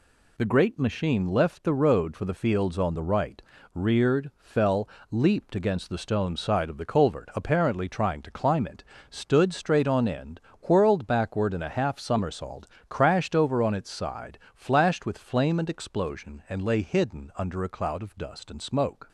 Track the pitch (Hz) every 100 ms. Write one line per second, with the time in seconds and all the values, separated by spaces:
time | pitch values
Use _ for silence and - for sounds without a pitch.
0 | _ _ _ - 113 123 208 - 123 -
1 | 160 113 92 101 170 - 175 135 151 107
2 | 80 76 92 92 117 101 98 85 90 82
3 | 82 104 90 - - - - 87 104 117
4 | 123 135 143 _ _ - 104 98 104 -
5 | - 110 156 208 _ 101 101 92 - 87
6 | - 107 92 82 - 101 80 76 85 151
7 | 139 69 - - - 165 160 92 92 -
8 | 104 76 - - 135 160 - - - -
9 | - - - 139 185 - - 151 139 131
10 | 117 71 69 82 - - - 175 208 196
11 | 110 117 113 107 104 92 78 - 139 -
12 | - 117 87 - 67 67 - - _ -
13 | 139 185 - 160 151 127 113 101 - -
14 | 82 60 62 - - _ - 135 175 170
15 | 117 - - 127 147 170 165 160 - 101
16 | 85 69 71 73 - 95 98 113 85 185
17 | 139 76 69 - 92 92 92 - 85 82
18 | 107 - 73 - - 76 - 135 131 -
19 | -